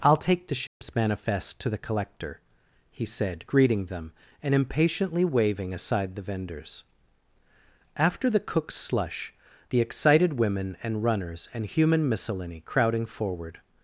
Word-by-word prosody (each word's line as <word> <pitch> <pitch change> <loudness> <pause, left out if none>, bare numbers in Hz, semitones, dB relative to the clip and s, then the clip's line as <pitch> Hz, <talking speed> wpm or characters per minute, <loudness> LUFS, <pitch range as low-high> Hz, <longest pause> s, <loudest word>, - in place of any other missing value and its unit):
"I'll 150 +2 +8
take 180 +3 +1
the 145 - -2
ship's 130 - -4
manifest 105 -3 -1
to - - -1
the 105 - -3
Collector," 105 -3 -5 0.5
he - - -6
said, 100 -6 -2
greeting 125 -8 +4
them 85 -3 -9 0.3
and 140 -1 +1
impatiently 165 +6 +2
waving 105 - +1
aside 95 +1 -1
the 100 - -8
vendors 90 -5 -8 1.1
after 180 - +2
the 210 -2 +3
cook's 165 -5 -2
slush, - - -2 0.4
the 125 - +2
excited 150 +6 +5
women 100 -5 -1
and 110 -1 -3
runners 90 -7 -1
and 115 -3 -4
human 160 +4 +3
miscellany 95 -7 -3
crowding 115 +5 +1
forward. 90 -7 -6
115 Hz, 140 wpm, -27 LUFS, 95-145 Hz, 1.1 s, I'll